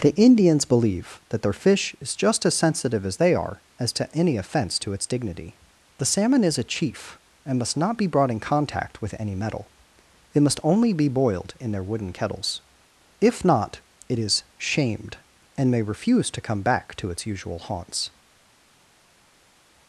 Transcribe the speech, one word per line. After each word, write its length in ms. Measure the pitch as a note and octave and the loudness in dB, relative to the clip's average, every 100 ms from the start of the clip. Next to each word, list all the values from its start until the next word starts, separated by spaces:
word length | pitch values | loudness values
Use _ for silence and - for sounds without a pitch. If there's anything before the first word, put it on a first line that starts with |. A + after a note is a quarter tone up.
The 140 | D3+ | 4
Indians 500 | C#3 A#3+ A#3+ F3+ D3+ | 8 8 8 6 4
believe 560 | - A#2+ A2+ F2+ - - _ | 4 4 4 0 -8 -18 _
that 140 | A2+ | -2
their 100 | G#2 | -2
fish 420 | G2+ F#3+ G3 - - | 2 2 2 0 -10
is 140 | C3 | -10
just 280 | - G3 A3+ | -2 0 2
as 120 | F3+ | 0
sensitive 500 | - D#3+ D3+ C3+ A2 | 2 0 0 -2 -2
as 120 | F#2+ - | -4 0
they 180 | F3 | 2
are 300 | B2 F2 F2+ _ - | 2 -2 -10 _ -6
as 100 | B2 | -6
to 160 | - A#2+ | -4 -4
any 220 | D3+ F3 A#2 | 0 0 0
offense 420 | - D#3 F#2 - | -2 -2 -2 -4
to 140 | - | -6
its 140 | G2 - | -6 -4
dignity. 520 | B2 A2+ E2 D#2+ - _ _ _ - | -4 -4 -8 -14 -18 _ _ _ -6
The 80 | D3 | -2
salmon 380 | - A3 C#4 | 0 2 4
is 120 | F#3 D3 | 4 0
a 40 | |
chief, 540 | A#2 - D3 - - - _ _ | -4 -4 -4 -4 -18 -20 _ _
and 140 | C#3+ B2+ | -4 -2
must 180 | A#2 C#3+ | -2 -2
not 220 | F3+ A#3 | -2 0
be 80 | G3 | 0
brought 240 | D3 C3+ | 2 2
in 100 | A2 | 0
contact 640 | - D3 D3 G2 - - | 0 0 0 -4 -6 -8
with 140 | A2 - | -10 -6
any 160 | G#2+ | -6
metal. 380 | F#2 G#2 - - _ _ _ _ _ _ | -4 -6 -6 -12 _ _ _ _ _ _
It 100 | D3 | 2
must 160 | D3 - | 2 2
only 320 | D#3 G3 A#3 | 2 2 2
be 140 | E3+ D3 | 2 0
boiled 480 | B2+ C3 F2+ F#2 - | 2 0 0 -6 -10
in 120 | A#2+ | -6
their 120 | G2+ | -6
wooden 300 | F#2 A2 F#2+ | -4 -6 -6
kettles. 480 | - A2 F#2+ - - _ _ _ _ _ _ | -6 -6 -4 -8 -10 _ _ _ _ _ _
If 240 | A3 - | 0 2
not, 360 | F3+ B2+ G2+ - _ _ - | 2 2 0 -10 _ _ -6
it 120 | A#2+ | -2
is 240 | G#2+ - - _ | 0 -2 -6 _
"shamed" 640 | - - C3 G2+ G#2 - _ _ _ - | -4 -2 -2 -4 -10 -18 _ _ _ 0
and 140 | C3 | 2
may 100 | A#2+ | 2
refuse 480 | G#2 G#2 - B3 - | -2 -4 2 2 0
to 120 | - | -6
come 200 | - G#2 | -6 -2
back 320 | G#2 B2 - - | 0 -2 -4 -10
to 120 | G2+ | -8
its 160 | E2+ - | -6 -8
usual 320 | F#2+ - E2+ | -8 -8 -12
haunts. 540 | - F#2+ F2+ - - _ _ _ _ _ _ _ _ _ _ _ _ _ _ _ _ _ | -8 -10 -8 -8 -10 _ _ _ _ _ _ _ _ _ _ _ _ _ _ _ _ _